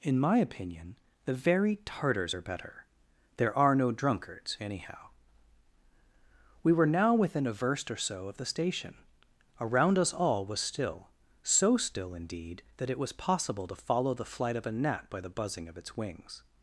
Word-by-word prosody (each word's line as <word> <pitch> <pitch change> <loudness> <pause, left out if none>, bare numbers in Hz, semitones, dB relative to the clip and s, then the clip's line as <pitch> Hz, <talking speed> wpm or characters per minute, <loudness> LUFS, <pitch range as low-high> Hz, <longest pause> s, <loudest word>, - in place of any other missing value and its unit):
In 135 -4 +2
my 200 - +5
opinion, 90 - -5 0.3
the 130 - -1
very 180 +11 +3
Tartars 100 - -1
are 90 - -3
better, - - -10 0.5
there - - +1
are 140 -1 +7
no 130 -2 +4
drunkards, 135 +5 -2
anyhow."... 100 -3 -10 1.5
We 165 - +6
were 165 -1 +6
now 195 +9 +5
within 170 - +2
a 115 - -2
verst 125 +5 -2
or 115 - -6
so 95 -1 -4
of 100 - -13
the 130 - -8
Station. 170 +7 -2 0.6
Around 125 +12 +4
us 175 -1 +3
all 165 - +1
was 105 0 -3
still, - - -4 0.3
so 220 +6 +6
still, 95 - -3
indeed, 85 +1 -11
that 130 0 -4
it 130 - -4
was 135 - -3
possible 160 - -1
to - - -10
follow 125 +2 0
the 115 -2 -7
flight 120 -2 -3
of 115 - -5
a 115 - -3
gnat 135 +6 -2
by 100 - -8
the 95 0 -10
buzzing 95 -3 -6
of 85 - -17
its 85 - -13
wings. 105 -7 -9
125 Hz, 175 wpm, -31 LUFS, 95-160 Hz, 1.5 s, are